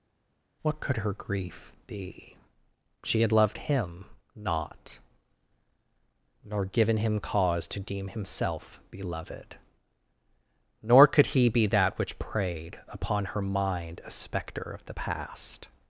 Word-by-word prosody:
What 155 -1 -2
could 130 -4 -2
her 105 -2 -2
grief 95 -4 -7
be? 95 -2 -11 0.7
she 115 - +3
had 115 -1 +3
loved 110 -1 +4
him 95 -10 -3 0.3
not, 85 -8 -5 1.5
Nor 105 -2 -3
given 110 +3 +2
him 105 -1 0
cause 90 -5 +1
to - - -3
deem 100 -1 -6
himself 100 -1 +2
beloved, 85 -4 -9 1.3
Nor 125 +6 +10
could 145 0 +5
he 125 -3 +4
be 115 -1 +3
that - - +2
which - - -4
preyed 85 -5 -5
Upon 105 -1 -3
her 105 - -4
mind 95 -4 -3
a - - -12
spectre - - -1
of - - -14
the - - -11
past. - - -2
100 Hz, 125 wpm, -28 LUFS, 95-110 Hz, 1.5 s, Nor